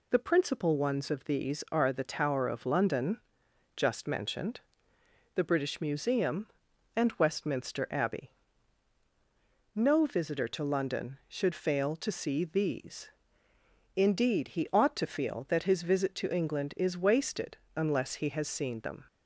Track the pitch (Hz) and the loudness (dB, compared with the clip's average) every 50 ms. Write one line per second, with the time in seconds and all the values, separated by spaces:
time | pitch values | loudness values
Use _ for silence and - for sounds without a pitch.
0 | _ _ - - _ - 339 370 359 - 254 - - 165 156 139 143 143 139 139 | _ _ 0 0 _ 4 4 4 4 2 -4 0 2 0 2 2 2 0 0 -2
1 | 139 - 151 131 - - 143 135 - 131 147 - - - 165 160 139 131 131 135 | -2 -2 -4 -4 -2 -2 -2 -2 0 -2 -4 -4 -6 -2 0 2 2 2 2 -2
2 | 131 - - - 151 147 143 139 127 120 117 117 - 127 139 180 202 190 143 127 | -6 -6 -2 -2 0 0 2 0 0 -2 -4 -4 -2 0 2 2 4 2 2 0
3 | 127 160 226 - _ _ _ _ _ _ _ _ _ _ _ - 147 123 - - | 0 -2 -4 -6 _ _ _ _ _ _ _ _ _ _ _ 0 0 0 0 -2
4 | - - 143 - 104 - - - 135 214 254 - _ _ _ _ _ _ _ _ | -6 -4 -4 -4 -4 -6 -6 -4 -6 -6 -6 -8 _ _ _ _ _ _ _ _
5 | _ _ _ _ _ _ _ - 170 - 175 156 139 - - - 165 147 147 147 | _ _ _ _ _ _ _ -4 0 2 2 0 0 -4 -6 -4 -4 -4 -4 -2
6 | - 226 262 240 180 131 135 185 220 _ _ _ _ _ _ _ _ _ _ 226 | -2 0 0 2 0 0 -2 -4 -6 _ _ _ _ _ _ _ _ _ _ 0
7 | 233 233 - - 165 151 - - _ 151 143 127 - - - - 135 - - 147 | 0 0 4 4 2 2 2 -2 _ -2 -2 -2 -4 -6 -4 -4 -4 -2 0 0
8 | 123 113 - - - - _ _ _ _ _ _ _ _ _ _ _ _ _ _ | 0 0 -2 -6 -10 -14 _ _ _ _ _ _ _ _ _ _ _ _ _ _
9 | _ _ _ _ _ _ _ _ _ _ _ _ _ _ _ 214 226 269 302 320 | _ _ _ _ _ _ _ _ _ _ _ _ _ _ _ 0 2 4 6 4
10 | 311 277 - 175 160 - 147 135 123 117 - - 151 143 143 139 135 131 123 113 | 4 4 2 -2 -2 0 -2 -2 -2 -2 -2 -4 -2 -2 0 0 0 -2 -2 -4
11 | 107 123 135 - _ _ - - - 180 170 - - 160 147 139 139 143 156 - | -4 -6 -10 -14 _ _ -6 0 0 0 0 0 -2 0 0 2 0 -2 -2 -2
12 | - 226 - - - 147 135 147 175 160 - 196 208 180 123 - - - - - | -4 -6 -6 -4 -4 -2 0 0 -2 0 0 0 0 0 -2 -6 -10 -14 -16 -16
13 | - - _ _ _ _ _ _ _ _ _ _ _ _ _ _ _ _ _ 185 | -18 -18 _ _ _ _ _ _ _ _ _ _ _ _ _ _ _ _ _ 2
14 | 196 202 196 175 240 254 220 165 131 - - 170 151 - - 202 240 302 - - | 4 4 4 4 2 4 4 2 0 -2 -4 -4 -2 2 4 4 4 4 2 -2
15 | 165 - - - 135 110 - 110 135 - 170 165 - 190 185 170 170 170 190 185 | -4 -4 -2 -2 -2 -2 -2 -6 -4 0 -2 0 2 2 0 2 4 0 2 2
16 | 190 180 _ - - - - 180 165 147 151 143 143 143 - - 185 185 180 180 | 2 -2 _ -4 -4 -2 0 0 0 0 0 -2 -2 -4 -2 -2 -2 -2 0 2
17 | 175 196 220 269 277 - - - - - - _ _ _ _ 156 160 156 147 131 | 2 4 4 4 2 -2 -4 -6 -6 -6 -10 _ _ _ _ -2 0 2 2 0
18 | 127 - - - 151 143 - 156 151 - - - 151 127 117 113 - - 76 - | 0 -2 -4 -4 -4 -2 -2 -4 -4 -4 -4 -6 -4 -4 -6 -6 -8 -8 -10 -10
19 | - _ _ _ _ | -16 _ _ _ _